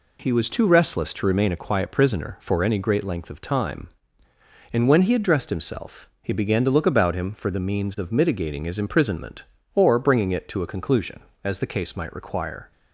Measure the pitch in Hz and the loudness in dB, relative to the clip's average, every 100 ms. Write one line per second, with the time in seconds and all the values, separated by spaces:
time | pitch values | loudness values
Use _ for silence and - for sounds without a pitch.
0 | _ _ 135 120 113 - 214 170 175 - | _ _ 0 0 0 2 6 6 4 -2
1 | 76 - 98 92 104 85 - 98 98 - | -4 0 2 4 2 0 -2 -2 0 2
2 | 139 98 - - - 87 98 104 104 104 | 2 2 -6 -12 -2 0 2 0 0 0
3 | 95 87 - 85 - 135 87 - 85 _ | -2 -6 -8 -14 -4 -4 -2 -8 -14 _
4 | _ _ _ _ _ - - 117 120 156 | _ _ _ _ _ -20 -4 0 4 4
5 | 190 247 202 147 - 87 - - - - | 4 2 2 0 0 -4 -4 -8 -12 -18
6 | - _ - 101 104 110 127 139 175 123 | -20 _ -4 -2 2 2 4 2 2 4
7 | 90 87 92 104 104 92 92 101 101 98 | 2 0 -6 -4 -6 -4 -2 -2 -4 -6
8 | 90 117 170 101 80 71 80 98 104 170 | -2 0 0 0 -4 -4 -4 -4 -2 0
9 | 131 82 67 - - _ _ - 175 120 | 0 -4 -8 -16 -20 _ _ 2 4 4
10 | 139 127 95 90 - 101 85 95 - 127 | 4 2 2 -2 -4 -6 -4 -6 0 0
11 | 82 - - _ 98 98 - 107 87 - | 0 -14 -20 _ -6 -4 -4 -4 -4 -6
12 | 82 - - 92 82 - - _ _ | -8 -10 -8 -6 -6 -10 -18 _ _